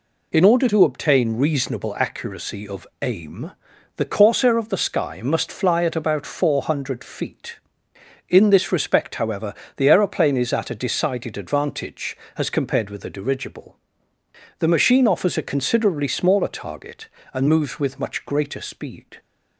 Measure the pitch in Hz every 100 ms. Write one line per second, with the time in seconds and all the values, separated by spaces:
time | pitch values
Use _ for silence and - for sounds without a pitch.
0 | _ _ _ 160 185 240 247 208 165 -
1 | 160 139 113 113 151 147 - 110 110 101
2 | 127 - 113 98 - 101 101 98 - _
3 | 135 95 78 87 165 - _ _ _ -
4 | 147 - 208 226 247 226 220 180 - 139
5 | 80 82 117 160 - - 185 170 175 165
6 | 160 151 - - 170 143 123 147 135 123
7 | - - 127 _ - - _ _ _ _
8 | - - _ 180 214 190 - 165 - 180
9 | - - 113 101 104 - - - 139 180
10 | 196 - 156 131 123 123 - 110 123 -
11 | 147 127 120 104 90 143 147 - 80 -
12 | - - - - - - 127 127 98 101
13 | 98 90 107 131 110 - - _ _ _
14 | _ _ _ - - _ 160 165 - 254
15 | 247 180 180 - - 143 - 226 214 151
16 | 143 - 180 196 175 - 87 78 - -
17 | - _ - 131 135 160 143 - 139 -
18 | 131 - - 147 147 - - - 143 95
19 | _ - _ _ _